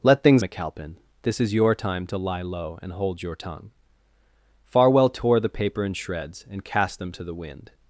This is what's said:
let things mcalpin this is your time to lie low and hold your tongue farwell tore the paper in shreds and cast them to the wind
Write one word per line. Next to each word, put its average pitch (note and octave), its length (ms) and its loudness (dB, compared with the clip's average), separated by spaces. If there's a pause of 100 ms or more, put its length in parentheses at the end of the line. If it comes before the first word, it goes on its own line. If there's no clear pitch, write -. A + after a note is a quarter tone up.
let C#3 200 6
things C3+ 200 8
mcalpin E2+ 580 -6 (260)
this A#2 180 -2
is G#2+ 120 0
your A2 200 4
time F#2 340 -4
to G2+ 100 -8
lie F#2 260 -4
low F2 380 -8
and F2+ 120 -12
hold F#2+ 300 -4
your E2+ 120 -8
tongue F#2+ 360 -14 (920)
farwell C3 440 6
tore A#2+ 300 2
the A2 100 0
paper G#2 340 -4
in G2 100 -2
shreds E2+ 560 -10
and G2 140 -10
cast - 360 -2
them F2+ 160 -10
to F2+ 100 -12
the E2+ 100 -8
wind E2 380 -14 (180)